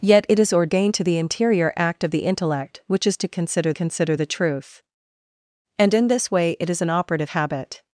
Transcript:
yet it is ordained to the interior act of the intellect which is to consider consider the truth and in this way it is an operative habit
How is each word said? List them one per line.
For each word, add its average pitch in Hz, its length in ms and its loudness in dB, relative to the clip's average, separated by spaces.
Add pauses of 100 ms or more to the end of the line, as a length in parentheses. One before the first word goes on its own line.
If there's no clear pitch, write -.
yet 208 240 6
it 208 120 4
is 214 120 2
ordained 185 440 2
to - 80 -2
the 170 160 2
interior 170 580 0
act 170 260 -2
of 170 60 -2
the 156 160 -2
intellect 156 640 -4
which 190 180 -2
is 196 120 2
to 196 100 -4
consider 165 440 -2
consider 160 440 -2
the 147 120 -2
truth 147 560 -6 (960)
and 208 160 4
in 233 140 2
this 247 220 -2
way 170 300 0
it 160 100 -2
is 175 120 -2
an 165 80 0
operative 165 420 -2
habit 151 540 -6 (160)